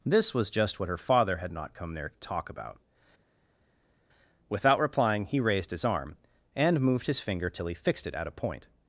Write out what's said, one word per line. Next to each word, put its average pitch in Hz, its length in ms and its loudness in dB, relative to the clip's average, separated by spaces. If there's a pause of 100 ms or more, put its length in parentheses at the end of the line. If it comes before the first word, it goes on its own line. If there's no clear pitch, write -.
This 208 280 4
was 117 160 2
just 107 300 0
what 92 100 -2
her 87 80 -2
father 110 400 4
had 87 140 -6
not 78 240 -8
come 82 180 -8
there 73 160 -6
to - 180 -14
talk 87 220 -4
about. 53 300 -12 (1700)
Without 131 320 4
replying 113 460 2
he 139 140 0
raised 104 320 2
his 87 140 -4
arm, 73 300 -2 (400)
and 156 240 2
moved 127 280 2
his 143 120 0
finger 90 300 -2
till 85 180 -6
he 87 60 -4
fixed - 340 -2
it 76 80 -6
at 82 120 -6
a - 40 -8
point. 78 360 -8 (220)